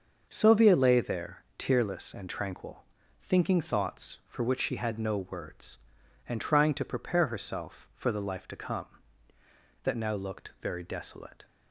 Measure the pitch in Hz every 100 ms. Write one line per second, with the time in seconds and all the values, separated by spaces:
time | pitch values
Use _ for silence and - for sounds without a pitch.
0 | _ _ _ - 214 214 226 160 127 123
1 | 101 92 85 90 _ - - 127 107 90
2 | - 107 92 - 98 92 85 - _ _
3 | _ _ - 185 175 185 - 107 95 -
4 | - - _ - 120 127 - 117 117 110
5 | 110 104 92 90 78 - - - - _
6 | - _ - 120 - 147 151 143 139 123
7 | - 175 143 113 - 95 80 - - _
8 | 123 104 101 92 - - - 104 80 -
9 | _ _ _ _ _ _ _ _ - 120
10 | 110 104 95 - - _ 101 87 87 92
11 | - - 50 - - _ _